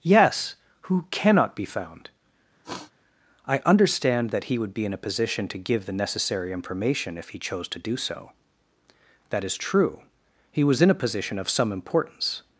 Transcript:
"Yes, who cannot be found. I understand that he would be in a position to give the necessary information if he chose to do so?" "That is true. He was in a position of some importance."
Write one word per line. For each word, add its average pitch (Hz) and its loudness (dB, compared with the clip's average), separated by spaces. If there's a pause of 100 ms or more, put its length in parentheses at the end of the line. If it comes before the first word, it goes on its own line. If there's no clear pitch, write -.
"Yes, 185 4 (280)
who 185 -2
cannot 185 4
be 98 -6
found. 85 -10 (1400)
I 135 0
understand 135 4
that 104 -2
he 123 -2
would 104 -4
be 107 -2
in 98 -2
a 95 -8
position 110 -2
to 95 -8
give 101 -2
the 101 -6
necessary 95 -4
information 92 -4
if 82 -12
he - -14
chose 87 -8
to - -10
do 117 -4
so?" - -8 (960)
"That 101 -2
is 92 -4
true. 165 0 (480)
He 147 0
was 139 4
in 190 8
a - 0
position 104 -4
of 95 -4
some 113 0
importance." - -4 (160)